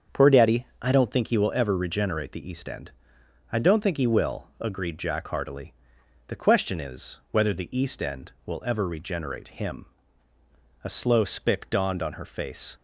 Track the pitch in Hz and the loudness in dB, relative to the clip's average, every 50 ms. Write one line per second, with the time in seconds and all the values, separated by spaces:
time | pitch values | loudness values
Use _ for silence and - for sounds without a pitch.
0 | _ _ - - 139 143 135 127 117 110 117 120 - _ _ _ - 127 131 135 | _ _ 4 6 8 10 10 8 8 6 4 0 -2 _ _ _ -2 2 4 4
1 | 127 113 - 127 113 - 120 104 101 104 - 127 117 104 98 90 90 85 - 101 | 2 4 0 -2 0 2 2 2 2 2 2 0 0 2 2 0 0 -2 -2 -2
2 | 104 95 82 78 73 67 - 85 - 87 85 - - - 57 53 64 - - _ | -2 0 -2 -4 -6 -6 -10 -10 -8 -8 -8 -8 -8 -8 -10 -10 -12 -18 -20 _
3 | _ _ _ _ _ _ _ _ _ _ - 113 120 175 208 220 208 208 156 139 | _ _ _ _ _ _ _ _ _ _ -4 2 2 4 2 4 0 -2 0 0
4 | 131 120 113 104 82 69 58 52 - _ _ _ - 110 95 - 95 87 80 80 | 0 2 4 2 2 0 -4 -8 -12 _ _ _ -6 -6 -4 -4 -6 -6 -6 -6
5 | - 82 76 82 - - 80 73 69 71 69 69 69 - _ _ _ _ _ _ | -6 -4 -4 -4 -6 -6 -6 -6 -6 -6 -8 -10 -12 -14 _ _ _ _ _ _
6 | _ _ _ _ _ - 107 - - 202 233 - - - 98 82 71 67 64 67 | _ _ _ _ _ -14 -12 0 2 2 2 4 2 -4 -6 -6 -6 -8 -8 -10
7 | - - - - _ _ - 110 107 107 95 87 90 - - 127 135 - - - | -10 -10 -10 -14 _ _ 0 2 2 2 0 -2 -6 -6 -4 -4 -2 -2 -2 -2
8 | - 71 69 67 78 - _ _ _ - 85 - - 120 117 107 98 87 85 78 | -4 -6 -6 -8 -12 -18 _ _ _ -8 -8 -6 -4 -4 -2 -2 -2 -2 -4 -6
9 | - - 90 85 80 69 65 58 50 - - - 107 92 69 60 - _ _ _ | -6 -6 -6 -6 -4 -6 -8 -10 -12 -16 -8 -6 -6 -6 -6 -8 -14 _ _ _
10 | _ _ _ _ _ _ _ _ _ _ _ _ _ _ _ _ - 104 - - | _ _ _ _ _ _ _ _ _ _ _ _ _ _ _ _ -6 -4 -2 0
11 | - 123 120 113 104 - - - _ 120 104 - - _ - 101 95 95 92 90 | 2 4 4 4 4 2 -2 0 _ 0 0 0 -2 _ -2 0 0 0 -2 -2
12 | 82 78 73 - 80 - - - 76 67 - - - - - _ | -4 -6 -6 -8 -14 -10 -8 -8 -8 -6 -6 -8 -8 -8 -8 _